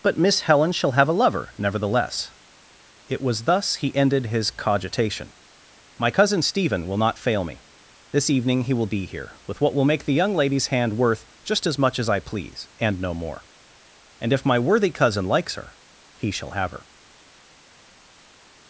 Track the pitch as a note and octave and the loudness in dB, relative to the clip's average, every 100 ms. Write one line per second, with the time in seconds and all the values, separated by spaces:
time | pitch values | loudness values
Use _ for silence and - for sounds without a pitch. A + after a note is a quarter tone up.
0 | G3+ - F3+ F#3+ - D3 D#3+ F3 D3+ C3 | 0 2 2 2 4 4 4 0 0 2
1 | C#3 F3 A#3+ F#2+ A#1 - G2+ G2+ G2+ A#2+ | 2 4 2 0 -8 -4 -2 0 0 0
2 | - - - - - - - - - - | -2 -6 -10 -16 -20 -20 -20 -20 -20 -20
3 | - C3 C3 A2 A#2 F#3 - - C#3 C#3 | -8 -4 -2 0 0 0 0 -2 -2 2
4 | C#3 C3+ A#2 A2+ G#2 - - G#2 F#2+ - | 2 2 0 -2 -2 -2 0 0 -2 -2
5 | A2 - - - - - - - - - | -2 -2 -12 -18 -20 -20 -20 -20 -20 -2
6 | A#2+ D3 G3 G3 - G3 E3+ F#2+ E2+ G2 | 0 4 4 4 0 0 0 0 -2 0
7 | A2 - B2+ G#2 E2+ B1+ - - - - | 0 0 -2 0 -2 -8 -20 -20 -20 -20
8 | - C#3+ - C3+ A#2+ B2+ B2 B2 G#2+ G#2 | -2 -2 2 0 2 0 0 -2 0 -2
9 | F2+ E2 B1+ - - - - C#3+ C#3 D3+ | -4 -10 -12 -14 -12 0 0 2 2 2
10 | - C#3+ G3 F#3 C#3 C3+ - B2+ A#2+ G#2+ | 0 0 2 0 0 0 0 0 0 2
11 | A#2+ A2 - - - G#3+ F3 C#3 C3 - | 2 0 -6 -18 -4 -2 -2 0 0 0
12 | A2+ G2+ - G#2+ A#1+ - - - A2+ F#2 | -2 -2 -2 -8 -8 -14 -20 -4 -2 -2
13 | F#2 E2+ E2 C2+ - - - - - - | -4 -4 -6 -10 -16 -20 -20 -20 -20 -20
14 | - - A#2 C3 C#3 B2 B2 A3 G3 - | -20 -6 -2 0 2 2 4 2 2 2
15 | B2+ G#2 F#2 C#3+ - - - - - - | 0 2 0 0 -2 -10 -14 -20 -20 -20
16 | - - A2 - C#2 G2 F2+ - - - | -20 -6 -4 -4 -8 -4 -4 -6 -18 -20
17 | - - - - - - - - - - | -20 -20 -20 -20 -20 -20 -20 -20 -20 -20
18 | - - - - - - | -20 -20 -20 -20 -20 -20